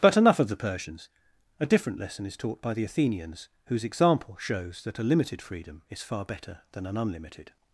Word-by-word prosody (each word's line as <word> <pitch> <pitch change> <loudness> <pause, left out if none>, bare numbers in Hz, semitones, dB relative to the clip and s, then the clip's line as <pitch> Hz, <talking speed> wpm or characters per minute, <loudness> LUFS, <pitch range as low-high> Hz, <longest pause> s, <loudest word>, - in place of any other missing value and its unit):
But 195 +2 +9
enough 225 0 +9
of - - +5
the 105 -1 -4
Persians: 90 -6 -6 0.5
a - - 0
different - - +3
lesson 100 - -8
is 100 - -10
taught 115 -2 -6
by 115 - -2
the 110 0 -2
Athenians, 95 - -2 0.2
whose 120 -2 -2
example 150 - +3
shows 90 -1 -5
that 115 - -8
a 115 - -4
limited 155 +5 +2
freedom 85 -4 -12
is - - -9
far - - -6
better - - -11
than 95 -2 -9
an 95 +3 -6
unlimited. 90 -9 -6
105 Hz, 200 wpm, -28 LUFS, 90-120 Hz, 0.5 s, But